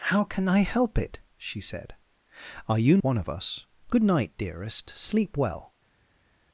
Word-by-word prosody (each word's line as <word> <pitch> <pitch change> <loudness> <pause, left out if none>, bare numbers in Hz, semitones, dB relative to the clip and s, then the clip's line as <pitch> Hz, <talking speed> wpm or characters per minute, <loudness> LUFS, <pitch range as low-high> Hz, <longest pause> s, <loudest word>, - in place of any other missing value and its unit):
"How 205 +2 +3
can 190 -2 -3
I 185 +2 +5
help 230 +4 +1
it?" - - -4 0.2
she - - -7
said. - - -5 0.7
"Are 110 0 +2
you 140 +11 +7
one 135 -2 +1
of 95 - -4
us? - - -4 0.2
Good 245 -2 +3
night, 180 -8 +2
dearest! 100 +1 -4
Sleep 210 -7 0
well!" 140 -4 -3
180 Hz, 155 wpm, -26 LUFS, -, 0.7 s, you